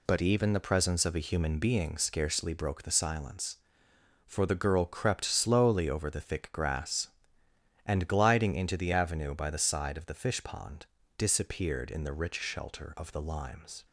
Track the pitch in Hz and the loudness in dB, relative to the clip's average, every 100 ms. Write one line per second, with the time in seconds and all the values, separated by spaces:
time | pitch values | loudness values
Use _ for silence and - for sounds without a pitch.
0 | - 90 87 104 107 101 - 95 90 87 | 2 2 4 4 2 0 2 2 2 2
1 | 90 80 - 87 80 78 113 117 78 80 | 2 0 -2 0 2 2 2 0 -2 -4
2 | - - 76 - 87 78 76 69 - - | -4 0 0 0 -4 -4 -4 -4 -2 0
3 | 80 80 69 - - - _ _ _ _ | 0 -4 -8 -8 -10 -10 _ _ _ _
4 | _ _ _ - 95 92 104 92 85 - | _ _ _ -2 0 2 4 4 2 0
5 | 110 95 - - 113 120 120 98 80 76 | 0 0 0 0 4 6 6 4 0 -2
6 | 78 78 - 78 - - 73 67 78 - | -4 -6 -6 -6 -6 -4 -2 -2 -2 -4
7 | - _ _ _ _ _ _ _ - 98 | -4 _ _ _ _ _ _ _ 0 0
8 | 82 101 110 117 107 87 90 87 87 90 | 4 6 6 6 4 0 -2 -2 2 2
9 | 87 80 73 73 76 76 - 78 71 71 | 2 -2 -4 -4 -4 0 0 0 -4 -6
10 | - 71 127 - - 107 - 76 - _ | -10 -4 -4 -4 -8 -12 -12 -14 -16 _
11 | _ - 107 - 98 - 87 65 62 78 | _ -2 2 2 0 -2 -2 -2 -4 -4
12 | 73 73 85 - - - - - - - | -4 -2 -4 -4 -6 -6 -8 -10 -12 -12
13 | 82 76 78 78 65 - - - - | -8 -6 -4 -6 -8 -12 -16 -18 -16